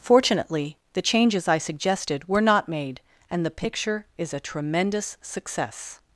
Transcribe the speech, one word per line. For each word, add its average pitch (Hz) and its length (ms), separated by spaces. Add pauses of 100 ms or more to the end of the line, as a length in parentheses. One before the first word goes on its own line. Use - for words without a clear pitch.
Fortunately, 165 760 (160)
the 185 80
changes 226 460
I 160 120
suggested 156 680
were 196 140
not 214 260
made, 143 320 (300)
and 175 160
the 160 60
picture 214 560 (100)
is 165 160
a 143 60
tremendous 175 840
success. - 800 (140)